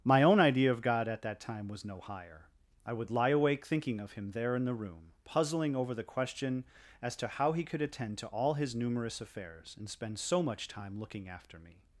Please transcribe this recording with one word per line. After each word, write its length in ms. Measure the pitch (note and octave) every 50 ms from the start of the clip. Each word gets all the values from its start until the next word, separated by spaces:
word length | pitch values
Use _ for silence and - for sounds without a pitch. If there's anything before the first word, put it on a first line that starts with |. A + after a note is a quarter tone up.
| _
My 200 | B2+ C3+ C3+ C#3+
own 160 | E3 G#3 G#3
idea 320 | E3+ C#3+ B2+ C3 C3+ C3
of 100 | B2 A#2
God 260 | A#2 B2 A#2 A#2 A2+
at 140 | A2 A2 G#2+
that 180 | - A2 G#2 -
time 280 | - - A2+ G#2+ G#2
was 180 | G2+ G#2 G#2+ -
no 140 | G#2 G2 F2+
higher. 480 | - - G2+ F#2 F2 F2 D#2+ D#2+ E2 - _ _ _ _ _ _ _
I 60 | A#2 A#2+
would 180 | A2+ A#2 G#2+
lie 180 | A#2 A#2+ A#2+ C3
awake 380 | D3 D3 D3 C#3+ C#3+ C#3 -
thinking 320 | - D#3+ D#3 - C3+ A#2 G#2
of 140 | G#2 G2 -
him 180 | A2 G2+ G2+
there 240 | G2 A#2 A#2 B2 B2
in 100 | B2 B2+
the 80 | B2 B2
room, 380 | A2 G#2+ F#2+ E2 E2 E2 E2+ - _ _
puzzling 500 | - - D#3 D#3+ D3 E3 E3 D#3 D3 C#3
over 180 | C3 B2+ B2 B2
the 100 | A2 G#2+
question 600 | - - C3 C3 A#2+ - - C#3 C3 C3 B2+ B2+ - - - - - - - -
as 120 | B2 -
to 100 | - B2+
how 240 | G#2+ - - C#3 D3+
he 120 | D#3+ E3 E3
could 200 | - - D3 D3+
attend 340 | D3 - - B2 G#2+ G#2+
to 100 | - -
all 280 | A2 - G#2+ B2+ C#3+ D3+
his 180 | C#3+ D3 B2+ A#2
numerous 480 | A#2 A#2+ A#2+ A#2+ A#2+ A#2 A2+ - -
affairs 540 | A#2 - - G#2+ F#2+ E2+ E2 D#2+ - - -
and 100 | - G#2+
spend 300 | G#2 - - A#2 G#2+ A2
so 240 | G#2+ - - E3+ F3+
much 260 | E3+ C3+ G#2+ - -
time 320 | - - G#2+ G2+ G2 G2 G#2
looking 300 | G#2+ - - G#2 F#2+ F#2
after 300 | F2+ F2 - - - E2
me. 220 | E2 E2+ F2 F#2+ _ _ _ -